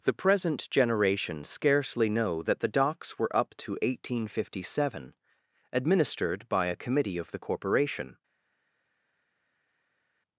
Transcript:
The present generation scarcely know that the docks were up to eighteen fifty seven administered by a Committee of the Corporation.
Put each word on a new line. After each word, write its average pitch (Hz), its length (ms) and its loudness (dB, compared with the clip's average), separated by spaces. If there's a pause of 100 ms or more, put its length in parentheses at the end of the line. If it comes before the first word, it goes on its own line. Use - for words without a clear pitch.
The 127 100 2
present 185 580 2
generation 101 720 2
scarcely 139 640 0
know 104 320 0
that 98 180 0
the 117 80 0
docks 135 520 -2
were 113 160 0
up 117 220 0
to - 260 -8
eighteen 120 440 -4
fifty - 440 -6
seven 82 420 -4 (580)
administered 127 800 0
by 92 160 2
a 87 100 0
Committee 120 440 -2
of 82 100 -8
the - 80 -8
Corporation. 98 800 -2 (2250)